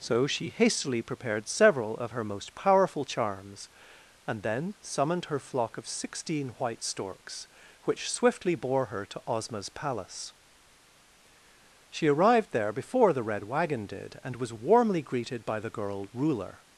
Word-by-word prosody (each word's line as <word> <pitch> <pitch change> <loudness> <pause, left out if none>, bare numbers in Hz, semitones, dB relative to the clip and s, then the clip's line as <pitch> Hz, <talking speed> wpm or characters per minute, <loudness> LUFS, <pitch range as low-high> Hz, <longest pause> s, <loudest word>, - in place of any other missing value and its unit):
So 120 +4 +2
she 145 - -2
hastily 175 - +3
prepared 110 -3 -5
several 205 - +5
of 120 -2 -6
her 120 -1 -4
most 100 -2 -8
powerful 190 -7 +4
charms 100 -6 -5 0.6
and 110 - -4
then 135 - -3
summoned 170 +4 -1
her 145 -3 -3
flock 120 -5 -3
of - - -11
sixteen 145 -6 -4
white 115 +1 -5
storks, - - -6 0.3
which - - -2
swiftly 230 -8 +2
bore 130 -3 0
her 100 -1 -7
to - - -11
Ozma's 110 -3 -4
palace. - - -7 1.6
She 160 - -1
arrived 210 +10 +6
there 105 0 +1
before 210 - +4
the 130 -6 -3
Red 105 -2 -3
Wagon 140 - -1
did - - -13
and 130 -2 -8
was 120 -2 -6
warmly 195 - +5
greeted 120 -3 -5
by 110 -1 -2
the 110 +1 -7
girl 100 -2 -6
Ruler. 145 +4 -2
130 Hz, 150 wpm, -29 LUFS, 110-165 Hz, 1.6 s, arrived